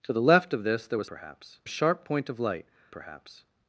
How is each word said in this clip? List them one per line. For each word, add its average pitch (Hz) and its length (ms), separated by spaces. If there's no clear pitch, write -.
To 127 100
the 113 80
left 175 320
of 113 100
this 110 240
there 117 120
was 104 120
perhaps - 600
sharp 165 380
point 147 260
of 117 100
light, 95 260
perhaps. - 540